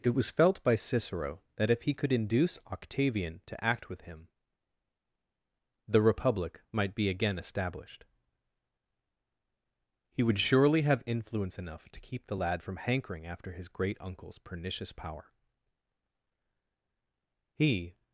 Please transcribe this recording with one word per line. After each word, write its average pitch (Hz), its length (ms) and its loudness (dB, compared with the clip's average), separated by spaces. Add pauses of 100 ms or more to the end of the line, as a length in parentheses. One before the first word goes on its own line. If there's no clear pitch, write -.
It 123 80 4
was 123 200 2
felt 180 320 4
by 120 120 6
Cicero 85 640 -2 (160)
that 107 120 2
if 117 140 2
he 143 100 0
could 139 180 -2
induce 120 540 2
Octavian 98 800 -4
to - 180 -10
act 117 260 -2
with 90 120 -10
him 82 280 -16 (1600)
the 110 140 6
Republic 107 600 0 (100)
might 101 240 -2
be 104 140 2
again 95 280 0
established. 85 680 -8 (2000)
He - 140 -2
would 113 160 4
surely 147 440 6
have 143 220 2
influence 110 540 -4
enough 85 300 -12
to - 100 -16
keep - 280 -12
the 104 100 -4
lad 90 260 0
from 95 140 -8
hankering' 92 500 -4
after 85 280 -10
his 87 140 -12
great 95 320 -2
uncle's 90 380 -14
pernicious 90 540 -10
power. 78 400 -12 (2250)
He 98 420 0 (180)